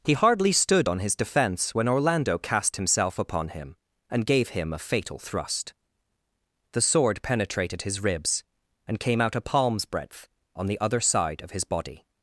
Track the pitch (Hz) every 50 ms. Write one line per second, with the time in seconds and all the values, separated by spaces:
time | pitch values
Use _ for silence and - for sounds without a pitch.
0 | _ - 147 - - 226 240 196 196 202 185 - - - 190 185 135 90 87 92
1 | 104 101 - - 110 - - 147 131 101 92 - - - - 113 113 123 123 139
2 | 143 165 170 165 135 107 85 87 - - 120 104 - - - - 95 85 - 117
3 | 98 92 - - 101 - - 82 80 80 - 82 73 69 - _ _ _ _ _
4 | _ _ - 120 110 - 139 131 117 - - 95 82 80 78 80 - - 123 110
5 | 92 - 73 - - - - 92 73 - - - - - _ _ _ _ _ _
6 | _ _ _ _ _ _ _ _ _ _ _ _ _ _ - 120 - - - 165
7 | 135 113 101 - - - 127 113 101 - - 101 92 85 - 87 - 101 98 101
8 | 101 101 90 80 78 - - - - _ _ _ _ _ _ _ _ - 110 -
9 | - 127 117 113 117 110 - 123 - - - 143 131 123 113 104 - _ - 85
10 | 65 - - - - _ _ _ _ _ _ - 95 98 104 - 107 107 123 120
11 | - - - 107 85 80 78 - - 90 - 95 80 _ 90 85 80 67 65 -
12 | _ _ _ _